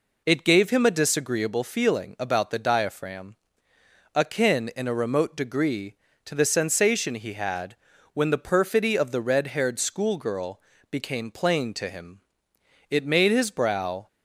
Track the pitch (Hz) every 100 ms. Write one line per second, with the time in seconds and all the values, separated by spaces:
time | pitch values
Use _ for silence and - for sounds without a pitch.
0 | _ _ - 165 - 170 196 254 240 165
1 | 151 156 127 120 107 113 127 233 240 127
2 | 90 - 123 120 107 113 120 117 101 -
3 | 95 95 95 - _ _ _ _ _ _
4 | _ 151 151 - 226 139 113 - 127 120
5 | 117 139 160 151 127 131 156 110 98 _
6 | _ _ - 147 151 170 160 - 208 233
7 | - 117 110 101 101 90 92 - _ _
8 | _ - 151 147 - 180 190 220 220 214
9 | 135 127 117 131 143 151 127 120 - -
10 | 214 180 117 95 90 98 _ _ _ 143
11 | - 127 113 - 175 165 120 101 95 92
12 | 85 98 _ _ _ _ _ _ _ 147
13 | 139 160 190 233 220 - 113 98 92 92
14 | 107 _